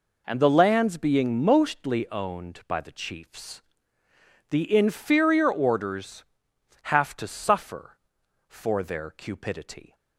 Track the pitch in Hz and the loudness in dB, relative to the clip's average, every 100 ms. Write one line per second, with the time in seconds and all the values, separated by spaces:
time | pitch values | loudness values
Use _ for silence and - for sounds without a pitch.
0 | _ _ - 123 143 147 190 220 226 170 | _ _ -8 2 4 6 6 4 0 -2
1 | 151 139 127 117 165 294 302 - 139 120 | 0 2 2 0 4 4 2 -4 -4 -4
2 | 107 107 95 90 87 85 _ 82 76 - | -4 -6 -6 -8 -12 -16 _ -6 -6 -14
3 | - 85 82 - - - _ _ _ _ | -12 -14 -16 -20 -18 -20 _ _ _ _
4 | _ _ _ _ _ 151 165 214 208 - | _ _ _ _ _ -4 2 4 4 -2
5 | - 302 320 320 302 180 131 113 101 98 | 0 2 4 4 2 2 0 0 -2 -8
6 | 95 - _ _ _ _ _ _ - 147 | -12 -20 _ _ _ _ _ _ 0 0
7 | 143 - 107 - - 202 - 80 - _ | 0 -8 -12 -6 0 0 0 -16 -16 _
8 | _ _ _ _ _ - 117 104 90 82 | _ _ _ _ _ -8 -4 -2 -4 -8
9 | 78 - - 95 - 82 - - - _ | -10 -14 -12 -8 -8 -8 -12 -20 -20 _
10 | _ | _